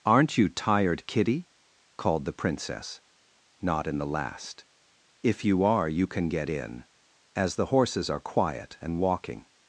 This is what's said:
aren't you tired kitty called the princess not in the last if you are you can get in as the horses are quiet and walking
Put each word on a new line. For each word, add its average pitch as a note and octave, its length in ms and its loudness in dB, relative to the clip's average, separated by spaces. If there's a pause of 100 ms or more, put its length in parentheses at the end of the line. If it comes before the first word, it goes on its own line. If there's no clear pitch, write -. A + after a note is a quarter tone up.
aren't C3 320 6
you G2+ 120 6
tired G2+ 560 0
kitty A#2 420 0 (500)
called D#2+ 280 0
the D#2 80 -4
princess - 680 -6 (600)
not D#2+ 240 0
in D2 140 -2
the C#2+ 80 -4
last C#2+ 580 -8 (560)
if A2 240 0
you F#2+ 180 4
are G2+ 240 2
you E2 200 0
can F2 220 -2
get D2+ 220 -2
in B1 360 -6 (500)
as F#2+ 200 -2
the - 100 0
horses A#2 440 0
are D2 100 -4
quiet D2+ 600 -2
and E2+ 200 -4
walking F2+ 460 -2 (240)